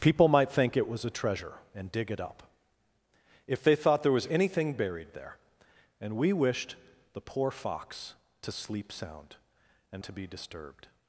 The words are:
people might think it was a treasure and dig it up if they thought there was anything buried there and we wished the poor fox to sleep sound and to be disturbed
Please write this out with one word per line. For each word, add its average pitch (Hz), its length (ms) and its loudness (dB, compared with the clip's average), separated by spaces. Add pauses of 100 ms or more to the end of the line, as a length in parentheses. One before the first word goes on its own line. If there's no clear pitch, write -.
people 160 260 6
might 139 240 6
think 127 240 2
it 123 140 2
was 113 160 -6
a 113 60 -2
treasure 92 480 -4 (140)
and 95 180 -8
dig 113 200 -4
it 98 80 -4
up - 320 -12 (960)
if - 160 -2
they 156 120 8
thought 151 260 4
there 143 100 4
was 123 160 4
anything 165 460 0
buried 90 400 -4
there - 240 -14 (640)
and 107 140 -8
we 156 180 2
wished 131 420 0 (360)
the - 100 -12
poor 135 300 -4
fox - 640 -10 (260)
to - 100 -8
sleep - 400 -8
sound 76 440 -14 (560)
and 95 140 -12
to - 80 -14
be 98 140 -10
disturbed 82 640 -16 (200)